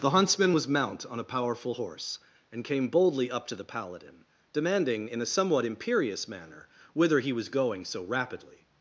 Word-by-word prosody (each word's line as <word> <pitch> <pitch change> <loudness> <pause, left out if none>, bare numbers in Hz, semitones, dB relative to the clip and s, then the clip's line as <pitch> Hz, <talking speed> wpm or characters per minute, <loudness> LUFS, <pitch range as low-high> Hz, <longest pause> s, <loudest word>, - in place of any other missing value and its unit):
The 140 - +4
huntsman 190 +1 +6
was 155 -3 +2
mount 140 -2 0
on 115 - -8
a 115 - -5
powerful 120 -1 -3
horse, 120 - -6 0.3
and 120 +1 -8
came 135 -2 0
boldly 150 -8 +4
up 120 -1 -4
to - - -5
the - - -12
paladin, - - -11 0.3
demanding, 150 - +1
in 120 0 -4
a - - -1
somewhat 155 - +3
imperious 120 - -1
manner, - - -15 0.2
whither 160 -4 +5
he 135 +1 -1
was 115 -2 -4
going 130 -9 0
so 90 - -6
rapidly. 125 +5 -5
130 Hz, 185 wpm, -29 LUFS, 120-165 Hz, 0.3 s, huntsman